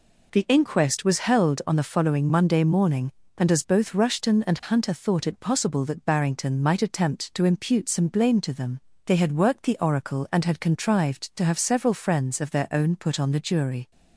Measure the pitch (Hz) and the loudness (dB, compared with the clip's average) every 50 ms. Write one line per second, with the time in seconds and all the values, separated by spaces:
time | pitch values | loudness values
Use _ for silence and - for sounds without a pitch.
0 | _ _ _ _ _ _ - 202 196 - 262 302 302 - - 190 151 135 - - | _ _ _ _ _ _ -2 -2 2 4 2 2 2 2 2 2 2 2 0 0
1 | - 190 180 - - 214 254 240 185 156 143 135 - - 160 156 147 - - 175 | 0 0 0 0 0 2 2 4 4 2 0 0 0 0 0 0 0 0 0 0
2 | 160 160 147 143 143 147 151 170 180 165 165 160 160 160 170 190 202 170 143 127 | 2 2 2 0 0 2 2 2 2 4 4 4 4 4 2 2 2 2 0 0
3 | 127 139 _ - - - _ - 185 170 175 151 - - 185 208 220 - - 190 | -4 -6 _ -14 -20 -20 _ -2 2 2 2 0 2 0 0 0 0 0 0 0
4 | 220 247 - - - 233 214 214 214 - 170 - - - 226 233 220 - 170 - | 0 0 -2 -4 0 0 2 2 2 0 -2 -4 -2 -2 -2 0 0 -2 -6 -4
5 | - 220 190 165 - 156 - _ - 185 254 - - 185 143 139 135 139 147 156 | -2 -2 -2 0 -2 -4 -8 _ -4 -4 -2 -2 -2 -2 -2 -2 -2 -2 -6 -6
6 | _ - 156 151 147 139 135 - - 139 135 135 139 151 175 190 226 202 - - | _ 0 0 0 0 -2 -2 -4 -4 -4 -2 0 2 0 2 0 -2 -4 -2 -2
7 | 180 151 139 - - - _ - 180 180 180 - - - 254 226 - - - - | -2 -2 -2 -4 -10 -10 _ 0 2 2 2 0 0 -2 -2 -2 0 -2 -2 0
8 | 175 165 - 208 226 247 240 208 - - 135 139 127 123 127 135 _ - - _ | 0 0 2 0 2 2 2 0 0 -4 -6 -6 -6 -6 -6 -10 _ -20 -20 _
9 | _ - 190 170 180 156 147 151 185 240 269 _ - - 220 - 175 160 151 135 | _ 0 2 2 2 0 2 2 2 2 0 _ -2 -4 -2 0 0 0 0 -2
10 | - - 139 135 139 - - 180 160 175 165 - - 170 160 - - 220 214 196 | -4 -4 -6 -6 -4 -2 -2 -2 0 0 -4 -2 0 -2 -2 0 0 0 0 2
11 | 160 143 131 - - - _ - 185 165 170 - - - 247 247 - 247 202 - | 2 0 -2 -6 -10 -16 _ -2 -2 0 0 -2 -2 -2 -2 0 0 -2 -2 -2
12 | - - 175 147 131 131 127 - 151 143 - 143 135 - - 151 151 160 175 - | -2 -2 0 0 0 -2 -4 -6 -6 -2 -2 -2 -2 0 -2 0 0 0 -2 -2
13 | - 160 143 - 139 139 139 151 - - 185 160 143 131 127 123 123 _ _ _ | -4 -4 -2 -2 -2 -2 -2 -2 -2 -2 -2 -2 -2 -2 -4 -6 -10 _ _ _
14 | _ _ _ | _ _ _